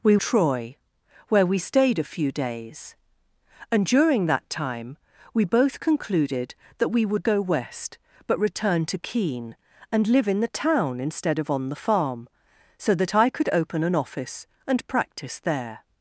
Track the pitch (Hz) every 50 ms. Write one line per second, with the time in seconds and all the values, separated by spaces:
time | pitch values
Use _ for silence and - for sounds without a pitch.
0 | - 214 208 202 - - - 214 175 147 131 123 117 117 131 _ _ _ _ _
1 | _ _ _ - - _ 226 202 190 175 196 185 - - - 269 269 262 226 165
2 | 151 - - - 156 139 135 - 135 123 117 117 113 113 - - - - - _
3 | _ _ _ _ _ _ _ _ _ _ _ - - _ 233 214 196 - 247 269
4 | 311 330 285 214 185 160 143 - _ _ - - 156 131 120 117 117 120 147 _
5 | _ _ _ _ - - _ 226 208 175 - 233 269 269 - - - 320 311 285
6 | - - 196 165 147 131 131 127 123 - - _ _ - - _ 233 165 214 240
7 | 220 196 208 208 - 226 208 202 202 180 175 131 120 - - - - - - _
8 | _ _ _ - _ - 139 - 208 208 _ - - 208 175 165 160 - - 175
9 | - - - 240 202 156 127 123 117 113 113 _ _ _ _ _ - _ - 220
10 | 220 208 240 269 220 202 190 202 226 233 - - - 311 320 254 165 135 127 123
11 | 127 151 - - - 175 151 156 151 - 143 135 131 135 143 - - - 220 190
12 | 156 135 123 117 120 _ _ _ _ _ _ _ _ _ _ _ - - 196 160
13 | 185 - - 214 226 254 - - 311 - - 175 165 _ - 156 160 175 180 160
14 | 131 - - 151 127 - - - - _ _ _ _ - 262 247 - - - 240
15 | - _ _ - - 123 - - _ 180 151 135 120 117 110 110 _ _ _ _